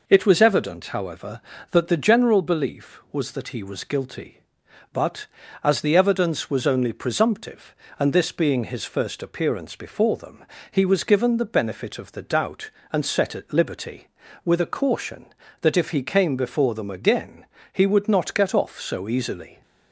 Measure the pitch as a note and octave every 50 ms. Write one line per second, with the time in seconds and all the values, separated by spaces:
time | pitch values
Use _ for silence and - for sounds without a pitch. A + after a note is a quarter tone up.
0 | _ _ G3 F#3+ - G#3 F3 - A3 A3+ F#3+ E3 G#2 F#2+ F2 E2+ - - - A2
1 | G2 F2+ E2 - - G2+ A2 A#2+ _ - - - - _ - F3 E3 - F3 D#3
2 | - - A3+ B3 B3 A#3+ A3 G3 E3 D3 E3+ D#3 D3 G#2+ - A#2 - - - -
3 | _ _ - D3 B2+ - - C#3 B2 - - A2+ G2 G2 G2+ F#2+ - _ C#3+ C#3
4 | C3 C3 - G#2 E2 - _ _ _ _ _ _ _ _ - - - _ _ C3
5 | C3+ E3+ - - - _ _ - - - - - - C#3+ D3 - - D3 D#3 F3
6 | F#3+ G3+ F#3+ F#3 F3+ E3+ D#3 - - - C#3+ C3 A#2+ D3+ C3 C3 B2 A#2+ A2 _
7 | - B2+ A2+ - G#3+ A#3+ - - - - - - - - _ _ - - - -
8 | C#3+ C#3+ C3+ F3+ E3 - - - E3 D3 C#3 B2+ A2 - B2 A2 - - - C#3+
9 | A#2 G2+ - - G2+ - - - D#3+ D3+ A#2+ F#2 D#2+ - - _ F#2+ - - -
10 | G#3+ A#3 F3+ - - - - - - _ - - - - - F#3+ G3 F3+ G3 E3+
11 | - - G#3 G3 A#3 A#3+ A#3 A3+ A#3 G#3+ - D#3 A#2 A2 A2 - - G#2 - -
12 | G2+ - - G#2 F#2+ _ - D#3 C#3 D#2+ D#2 - - - _ - _ _ - D3+
13 | D3 - - - C#3+ - - G2+ - _ - D#3+ E3 - F2+ - - - D#2 -
14 | - _ _ _ _ - - - _ E3+ E3+ D#3+ E3+ - - - C#4 C#4 A#3 -
15 | - - - - - _ _ _ - - - _ - D#3+ - F3+ D#3 - - C#3+
16 | C3 - - G3 F#3+ D#3+ C3+ B2+ C3 - - D#3 C#3 B2 A2 A2 G#2 G2+ F#2+ F#2
17 | A2+ G3 B3 - F2+ - - - - _ _ - - _ _ - G3 G3 G3+ G3+
18 | G3+ - G#3+ F#3 D#3+ - - - G3+ F#3 - G#3+ - - - - - - - F#2
19 | F#2+ G#2+ A#2+ B2+ A#2+ - G2+ F2 E2+ - - _ _ _ _ _ _ _